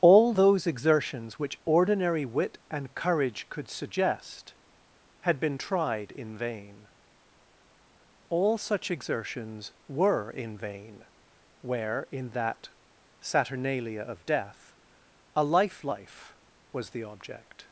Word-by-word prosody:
All 205 +7 +11
those 195 -3 +6
exertions 145 -6 +1
which 140 -2 -4
ordinary 175 -2 +4
wit 125 +2 -1
and 140 -3 -6
courage 145 -10 0
could - - -8
suggest - - -2 0.7
had 165 -6 +2
been 150 -3 0
tried 140 - -2
in 110 -5 -11
vain. 105 -3 -7 1.4
All 200 +7 +3
such 205 -3 -2
exertions 115 -7 -5 0.2
WERE 145 - +2
in 115 -4 -8
vain, 100 +1 -11 0.6
where, 115 -3 -3
in 130 -2 -6
that 115 -1 -3 0.5
Saturnalia 125 -5 -1
of - - -11
death, - - -3 0.6
a 150 - +4
life 180 +5 +3
life 100 -9 -8 0.4
was - - -6
the 120 - -7
object. 105 -1 -14
135 Hz, 110 wpm, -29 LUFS, 110-170 Hz, 1.4 s, All